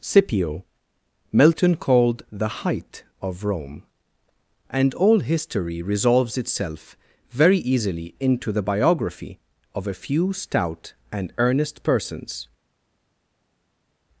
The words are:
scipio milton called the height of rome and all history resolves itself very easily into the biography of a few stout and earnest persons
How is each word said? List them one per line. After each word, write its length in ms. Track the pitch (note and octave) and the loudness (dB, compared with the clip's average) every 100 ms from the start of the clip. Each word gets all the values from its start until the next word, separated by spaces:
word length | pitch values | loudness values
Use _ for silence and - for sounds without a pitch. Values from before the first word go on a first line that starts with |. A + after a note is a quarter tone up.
scipio 600 | - G3+ G3 G#2 E2+ D#2+ - _ _ _ _ _ _ | 6 4 4 -2 0 -4 -12 _ _ _ _ _ _
milton 440 | A2 D3+ D#3+ F3+ | 6 6 6 0
called 480 | E3+ - B2+ A#2+ A#2+ - | 0 2 4 4 -2 -10
the 340 | G#2 G#2+ - | -6 -6 -4
height 380 | F#3 B2 - - _ _ | -4 -4 -8 -20 _ _
of 220 | F#2+ F2+ | -8 -4
rome 400 | G#2 F2+ C#2 D#2 - _ _ _ _ _ _ _ _ | -4 -4 -6 -12 -16 _ _ _ _ _ _ _ _
and 280 | C3+ C3+ | 0 0
all 240 | - G3+ A3+ | 2 2 4
history 640 | A#2+ E3 - G#2 E2+ E2+ | 2 -2 -2 -4 -2 -4
resolves 560 | F2+ G2+ B2 B2 B2 B2+ | -2 0 4 4 2 -4
itself 580 | A#2 - E2+ D#2 - - _ _ _ | -4 -4 -6 -6 -14 -20 _ _ _
very 300 | A#2+ E3 G3 | 2 4 4
easily 560 | B2 C3 G#2 E2+ E2 _ | 0 0 0 -4 -8 _
into 320 | C3 B2+ - | 0 0 0
the 120 | G#2 | -2
biography 720 | G2 G2+ C#3 E3 F#2+ - E2 F#2+ _ _ _ | -2 0 2 2 -2 -6 -14 -14 _ _ _
of 100 | G2+ | -8
a 80 | G2 | -6
few 400 | F#2 - D3 F#3 | -8 -4 -2 0
stout 600 | F#3+ - B2 F2 E2 - _ _ | -4 -2 -2 -2 -6 -14 _ _
and 200 | G#2 F#2 - | -8 -6 -2
earnest 460 | B2 C3 D3 - | 0 0 -2 -4
persons 640 | - B2 - D#2+ - - - _ _ _ _ _ _ _ _ _ _ _ _ _ _ _ _ _ | -2 0 -2 -10 -10 -14 -16 _ _ _ _ _ _ _ _ _ _ _ _ _ _ _ _ _